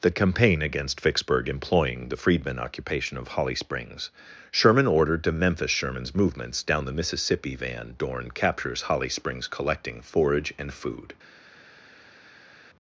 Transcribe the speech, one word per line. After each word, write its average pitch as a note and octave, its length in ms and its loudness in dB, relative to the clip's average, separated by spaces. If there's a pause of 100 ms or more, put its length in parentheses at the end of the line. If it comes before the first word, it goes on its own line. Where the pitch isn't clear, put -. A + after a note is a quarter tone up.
THE F2+ 80 4
CAMPAIGN F#2 540 4
AGAINST C#2+ 360 -4
VICKSBURG C2+ 480 2
EMPLOYING C#2 600 0
THE B1+ 80 -4
FREEDMEN C#2 400 2
OCCUPATION C2 640 -6
OF A#1+ 80 -12
HOLLY C#2 260 -2
SPRINGS A#1+ 560 -8 (400)
SHERMAN B2+ 380 6
ORDERED D#2+ 360 4
TO F2+ 80 2
MEMPHIS D#2+ 380 0
SHERMAN'S B1+ 460 -4
MOVEMENTS B1+ 480 0
DOWN D2+ 220 0
THE C2 80 -6
MISSISSIPPI - 640 -2
VAN A#1+ 420 -8
DORN B1 320 -4
CAPTURES C2 520 0
HOLLY C2+ 260 0
SPRINGS B1+ 360 -6
COLLECTING C#2 560 -4
FORAGE D2 560 2
AND C#2 160 -10
FOOD. - 400 -8 (1700)